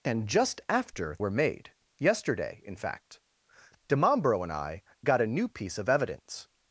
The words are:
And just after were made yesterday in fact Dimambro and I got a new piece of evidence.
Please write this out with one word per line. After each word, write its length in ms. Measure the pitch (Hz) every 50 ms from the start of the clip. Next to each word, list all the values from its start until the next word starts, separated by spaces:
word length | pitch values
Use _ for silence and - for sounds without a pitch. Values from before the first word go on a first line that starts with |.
| _
And 240 | 139 117 113 107
just 340 | 104 131 185 262 254 - - -
after 480 | - 214 254 247 - - 95 87 78 73
were 140 | - 104 98
made 400 | 101 123 156 120 - - - - _ _ _ _ _ _
yesterday 640 | 131 180 226 - - - 120 - 73 - - - -
in 100 | - 95
fact 440 | - - 95 - - _ _ - _ _ _ _ _ _ _ _ - - - _ _ _ -
Dimambro 540 | 143 139 160 226 294 254 156 131 110 90 90
and 80 | 85
I 320 | 78 76 71 73 82 92 _ _ _ _ -
got 160 | 147 131 120
a 60 | 117
new 200 | 107 117 175 240
piece 300 | 233 _ - 110 90 -
of 100 | - 101
evidence. 600 | 113 131 143 135 - 73 - _ - - - - _ _ _ _ _